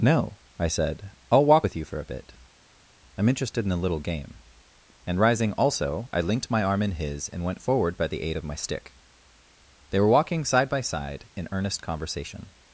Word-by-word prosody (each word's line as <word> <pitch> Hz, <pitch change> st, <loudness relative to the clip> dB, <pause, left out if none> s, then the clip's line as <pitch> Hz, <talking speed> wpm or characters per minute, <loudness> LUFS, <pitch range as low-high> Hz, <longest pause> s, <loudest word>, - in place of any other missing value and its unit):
"No," -, -, +4 dB, 0.2 s
I 85 Hz, -, 0 dB
said. 80 Hz, +5 st, -2 dB, 0.2 s
"I'll 135 Hz, +4 st, +8 dB
walk 155 Hz, +2 st, +7 dB
with -, -, -1 dB
you 80 Hz, -, -5 dB
for -, -, -8 dB
a -, -, -7 dB
bit. -, -, -12 dB, 0.8 s
I'm 105 Hz, +4 st, +4 dB
interested 125 Hz, -3 st, -1 dB
in 95 Hz, -, 0 dB
a 90 Hz, -, 0 dB
little 85 Hz, -3 st, -1 dB
game," 75 Hz, -2 st, -6 dB, 0.7 s
and, 90 Hz, 0 st, -1 dB
rising 110 Hz, 0 st, +4 dB
also, 120 Hz, -, 0 dB
I -, -, 0 dB
linked 110 Hz, +8 st, -1 dB
my 110 Hz, -1 st, +3 dB
arm 100 Hz, 0 st, +1 dB
in 105 Hz, -1 st, 0 dB
his 75 Hz, -4 st, -5 dB
and 85 Hz, -1 st, -7 dB
went 90 Hz, +1 st, -4 dB
forward 110 Hz, -10 st, +1 dB
by -, -, 0 dB
the -, -, -6 dB
aid 80 Hz, 0 st, -3 dB
of 80 Hz, -, -5 dB
my 75 Hz, -2 st, -8 dB
stick. 70 Hz, -, -6 dB, 1.0 s
They 100 Hz, -, +2 dB
were 105 Hz, -, +6 dB
walking 160 Hz, -, +4 dB
side 130 Hz, 0 st, +4 dB
by 140 Hz, 0 st, -1 dB
side 70 Hz, -, -5 dB
in -, -, -7 dB
earnest 95 Hz, +1 st, -2 dB
conversation. 80 Hz, -1 st, -7 dB
95 Hz, 205 wpm, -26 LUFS, 80-120 Hz, 1.0 s, I'll